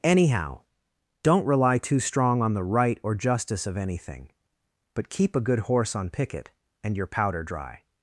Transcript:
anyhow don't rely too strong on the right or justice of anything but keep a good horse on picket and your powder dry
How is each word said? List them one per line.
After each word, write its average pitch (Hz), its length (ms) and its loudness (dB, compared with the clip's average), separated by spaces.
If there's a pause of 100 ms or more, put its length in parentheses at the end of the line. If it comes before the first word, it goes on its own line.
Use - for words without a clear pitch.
anyhow 131 580 2 (600)
don't 165 220 4
rely 127 320 4
too 135 220 0
strong 123 420 0
on 113 120 0
the 101 100 -2
right 117 400 0
or 107 100 -2
justice 113 540 -2
of 92 100 -6
anything 85 540 -8 (640)
but 110 140 -4
keep - 260 0
a 135 60 2
good 117 180 2
horse 120 360 0
on 92 140 -4
picket - 440 -6 (320)
and 107 120 -2
your 95 120 -2
powder 98 360 -2
dry 71 400 -10 (200)